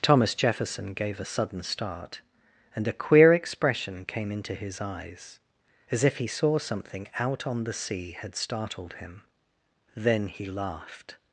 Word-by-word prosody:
Thomas 130 Hz, -8 st, +6 dB
Jefferson 100 Hz, -, -1 dB
gave 105 Hz, 0 st, -4 dB
a 95 Hz, -, -6 dB
sudden -, -, -3 dB
start, -, -, -6 dB, 0.5 s
and 110 Hz, +1 st, -3 dB
a 115 Hz, -, 0 dB
queer 155 Hz, +2 st, +10 dB
expression 125 Hz, -, -1 dB
came 105 Hz, 0 st, -5 dB
into 105 Hz, -2 st, -6 dB
his 95 Hz, -1 st, -9 dB
eyes, 100 Hz, -3 st, -10 dB, 0.5 s
as 120 Hz, -, 0 dB
if 140 Hz, -1 st, +4 dB
he 125 Hz, -4 st, -3 dB
saw 155 Hz, +7 st, +2 dB
something 100 Hz, -7 st, -7 dB
out 130 Hz, +3 st, -2 dB
on 120 Hz, -4 st, -3 dB
the 115 Hz, 0 st, -5 dB
sea 90 Hz, -6 st, -6 dB
had 105 Hz, -5 st, -11 dB
startled 100 Hz, -6 st, -5 dB
him. 90 Hz, +4 st, -15 dB, 0.7 s
Then 110 Hz, -2 st, +1 dB
he 95 Hz, +2 st, -10 dB
laughed. 95 Hz, -3 st, -9 dB
105 Hz, 155 wpm, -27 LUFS, 95-120 Hz, 0.7 s, queer